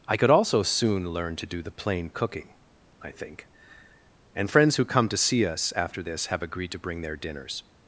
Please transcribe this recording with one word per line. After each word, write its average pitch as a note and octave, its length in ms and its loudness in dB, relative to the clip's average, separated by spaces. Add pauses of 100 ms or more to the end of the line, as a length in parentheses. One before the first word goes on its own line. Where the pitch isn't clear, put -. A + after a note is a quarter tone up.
I A2 100 2
could A#2+ 120 6
also D3+ 340 6
soon G2 460 0
learn E2+ 280 -2
to - 80 -8
do F2 160 -6
the E2 100 -10
plain F2 380 -4
cooking, - 460 -6 (480)
I D2 80 -12
think, - 360 -14 (880)
and G2+ 140 -2
friends D3+ 280 6
who C3 80 2
come A#2 240 4
to G2 80 -2
see A#2 280 2
us D#2+ 280 -4
after F2+ 280 -4
this E2 260 -6
have F2+ 160 -4
agreed F2 280 -6
to F2+ 80 -10
bring E2+ 220 -8
their D#2 160 -6
dinners. D2 460 -10 (240)